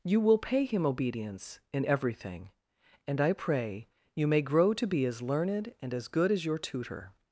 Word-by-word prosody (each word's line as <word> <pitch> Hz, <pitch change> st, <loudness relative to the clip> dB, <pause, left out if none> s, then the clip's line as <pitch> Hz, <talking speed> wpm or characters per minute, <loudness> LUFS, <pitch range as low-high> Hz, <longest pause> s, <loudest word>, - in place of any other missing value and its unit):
You 200 Hz, +5 st, +3 dB
will 220 Hz, 0 st, +7 dB
pay 265 Hz, +5 st, 0 dB
him 210 Hz, -, -1 dB
obedience 120 Hz, -8 st, -4 dB
in 140 Hz, -1 st, -1 dB
everything, 115 Hz, -, -2 dB, 0.5 s
and 140 Hz, 0 st, -3 dB
I 155 Hz, +6 st, +4 dB
pray 115 Hz, -, -3 dB, 0.3 s
you 150 Hz, -2 st, +1 dB
may 150 Hz, 0 st, +4 dB
grow 165 Hz, +9 st, +4 dB
to 235 Hz, +1 st, -2 dB
be 155 Hz, -9 st, +1 dB
as 120 Hz, -1 st, -4 dB
learned 190 Hz, -, -2 dB
and 125 Hz, -1 st, -7 dB
as 120 Hz, -1 st, -5 dB
good 170 Hz, -, +2 dB
as 195 Hz, -6 st, +1 dB
your 155 Hz, 0 st, -1 dB
tutor." 120 Hz, -9 st, -8 dB
145 Hz, 190 wpm, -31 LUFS, 120-185 Hz, 0.5 s, will